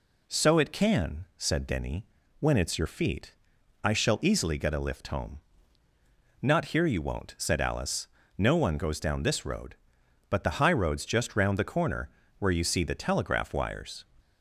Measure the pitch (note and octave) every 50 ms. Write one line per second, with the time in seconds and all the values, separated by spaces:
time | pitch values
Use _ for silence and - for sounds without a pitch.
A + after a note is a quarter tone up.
0 | _ _ _ _ _ _ - - - D#3 D#3+ E3 C#3+ - - - G3+ A3 G#3+ B2
1 | D#2+ C#2 C#2+ D#2 F2+ - _ _ - - F2+ C#2+ C2 - C2 C2 B1 B1 C#2+ F#2+
2 | - _ _ _ _ _ _ - C#3+ D#3 D3 G#2+ E2+ - - - E2 - - -
3 | F3 A#2 - - - - _ _ _ _ _ _ _ _ _ _ - G2+ A2 -
4 | - A#2+ G#2+ - - F3+ A3 F3+ - E2 D#2 C#2+ - D2+ D2 D2 C#2 C#2+ C#2 -
5 | - - - C#2 A#1+ A1 C#2+ D2+ _ _ _ _ _ _ _ _ _ _ _ _
6 | _ _ _ _ _ _ _ _ - C3 D3 C#3 D3+ - - D3+ F3 E3 A#2 E2+
7 | C#2+ C2+ A#1+ - - - - - - - E2+ C#2+ C2 B1 A#1+ A#1+ B1+ - - -
8 | - _ _ _ _ _ _ - F#2+ A#2+ E3 F3 C#3+ F#2 D2+ D2 D2 D#2 D#2 -
9 | - D#2 D2 C#2 D2 C3+ D3+ - - D2 A#1+ G#1+ A#1+ - - _ _ _ _ _
10 | _ _ _ _ _ _ G2+ G2 - G2 - - C#3 E3+ F3+ B2 F2+ D#2 D2+ D2+
11 | - - - A2+ A#2+ - - G#2+ G2 G2+ G2 F#2+ G2 - - E3+ E3+ C3+ C#2 A#1+
12 | A#1+ - _ _ _ _ _ _ G2+ F#2+ F2+ E2+ E2+ - - F#2+ E2 - C#2+ -
13 | - - G3 E3 F#2+ - C2 A1 A#1 - - D2 B1+ G#1+ G#1 G#1 - - - -
14 | - _ _ - _ _ _ _